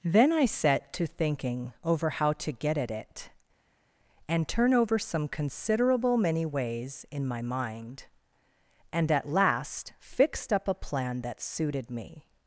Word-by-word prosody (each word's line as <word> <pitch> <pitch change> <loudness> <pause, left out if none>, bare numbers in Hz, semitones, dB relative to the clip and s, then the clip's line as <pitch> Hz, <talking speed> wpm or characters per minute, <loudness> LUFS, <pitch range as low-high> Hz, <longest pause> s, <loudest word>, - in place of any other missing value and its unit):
Then 220 - +6
I 310 -4 +5
set 150 - +1
to 170 - -1
thinking 130 -7 -3
over 165 -1 +1
how 150 0 +1
to 155 - -5
get 150 +4 -2
at 130 -5 -1
it, 110 0 -9 1.0
and 165 0 0
turn 240 +2 +3
over 230 -3 +4
some 160 -7 -2
considerable 240 - +1
many 165 -7 +2
ways 130 -3 -4
in 140 -2 -4
my 120 -2 -4
mind; 120 0 -5 0.9
and 165 -1 +2
at 145 0 +2
last 190 +6 +1
fixed 265 -3 +1
up 200 -1 +2
a 190 - +1
plan 130 -8 -4
that 120 -1 -8
suited 140 -6 -3
me. 125 +6 -10
150 Hz, 150 wpm, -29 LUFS, 130-190 Hz, 1.0 s, Then